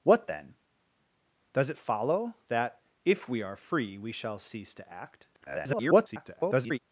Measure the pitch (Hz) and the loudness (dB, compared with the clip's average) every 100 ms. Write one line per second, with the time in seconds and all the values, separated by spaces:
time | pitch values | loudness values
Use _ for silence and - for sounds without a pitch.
0 | 160 233 - 76 69 - _ _ _ _ | 8 6 4 -10 -10 -20 _ _ _ _
1 | _ _ _ _ _ 139 135 147 - 107 | _ _ _ _ _ -2 0 -4 -4 0
2 | 120 180 240 - _ 117 120 - _ _ | 2 0 -2 -10 _ -2 -2 -6 _ _
3 | 170 196 - 120 98 98 - 165 107 98 | 0 0 0 -6 -6 -10 -4 -4 -2 -8
4 | 110 - 117 104 - 113 95 - 90 87 | -10 -8 -8 -8 -10 -12 -12 -16 -16 -16
5 | 131 _ - _ - - 78 233 151 190 | -16 _ -20 _ -10 -8 -4 -2 6 6
6 | - 107 - - 175 131 120 131 _ | 6 -12 -12 -6 0 0 0 -6 _